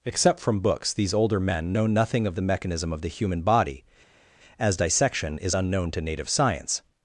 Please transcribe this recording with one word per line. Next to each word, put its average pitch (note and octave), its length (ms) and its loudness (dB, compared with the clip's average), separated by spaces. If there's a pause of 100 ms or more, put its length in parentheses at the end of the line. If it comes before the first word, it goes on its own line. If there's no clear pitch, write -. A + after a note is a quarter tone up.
Except - 360 2
from G#2 220 0
books F#2 320 0
these G2 200 0
older G#2+ 260 2
men F2+ 320 -2
know G#2+ 140 2
nothing A2 400 2
of F#2+ 80 -2
the F#2 80 -4
mechanism F2+ 500 -2
of D#2 100 -6
the - 60 -6
human F2+ 360 -2
body, F#2+ 420 2 (760)
as G#2 160 2
dissection E2 640 0
is F#2 160 0
unknown F#2 380 0
to E2 100 -4
native D#2 260 -4
science. - 540 0 (220)